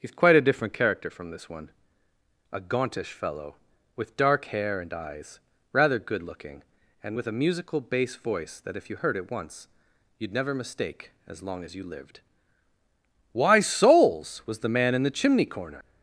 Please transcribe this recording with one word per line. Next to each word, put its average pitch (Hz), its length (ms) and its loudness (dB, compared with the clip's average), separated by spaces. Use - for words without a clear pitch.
He's 120 80 -10
quite 175 260 6
a 151 60 10
different 123 320 0
character 101 380 0
from 85 180 -14
this 82 180 -14
one; 80 220 -12
a 98 80 -8
gauntish 113 540 -4
fellow, 73 440 -8
with - 220 -8
dark 139 280 2
hair 104 340 -4
and 85 120 -10
eyes, 78 480 -12
rather 135 260 4
good 92 240 -6
looking, 76 400 -14
and 110 160 -6
with 120 100 -6
a 110 60 -6
musical 165 480 -2
bass 127 340 -2
voice 92 460 -6
that, 92 160 -10
if - 120 -14
you 107 60 -8
heard 127 220 -2
it 92 120 -8
once, 92 380 -10
you'd 104 140 -8
never 135 240 -4
mistake - 560 -8
as 90 160 -14
long 92 220 -8
as 80 100 -16
you 95 80 -10
lived." 76 380 -14
"Why, 180 260 6
souls, 202 840 6
was 110 140 -6
the 117 100 -2
man 123 260 2
in 127 80 0
the 139 80 0
chimney 262 340 4
corner!" 78 380 -12